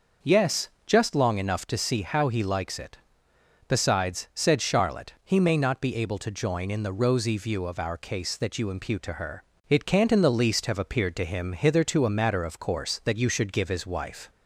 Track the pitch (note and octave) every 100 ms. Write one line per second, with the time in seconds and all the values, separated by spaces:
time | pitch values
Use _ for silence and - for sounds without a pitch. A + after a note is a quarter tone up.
0 | _ _ C#3 G3+ F3+ - - _ - G#3+
1 | A#3 D3 B2 G#2 F#2+ F#2 - A2+ - A#2
2 | F2 D3+ C#3+ A2+ F#2+ F#2+ F#2 - - -
3 | _ _ _ _ _ _ _ B2+ - G2+
4 | F#2 F2+ - - - D3 - A#2 F2+ B1+
5 | - - _ F#3+ F3 D#3+ C3+ C3+ C3 A#2
6 | A2 G2+ A#2 G2+ G2+ F2+ F#2 G#2+ G#2 F#2+
7 | B2 B2+ A2 G#2+ A2 G#2 F2+ F2+ E2+ E2+
8 | - G2 F2 - A#2 - G#2 F#2 - G2+
9 | - E2 D#2+ - _ _ _ C#3+ - F#3
10 | A3+ G#3+ E3 A#2 A#2+ G2+ - G2 F#2+ B2+
11 | F#2 E2+ E2 F#2 F2+ F2+ D3+ D#3+ D#3+ D3+
12 | A#2 G#2 A2+ G2 E2 - - D#2+ - -
13 | - G#2+ B2 - G#2 A2 F#2 F2 F2+ E2+
14 | C#2 - - _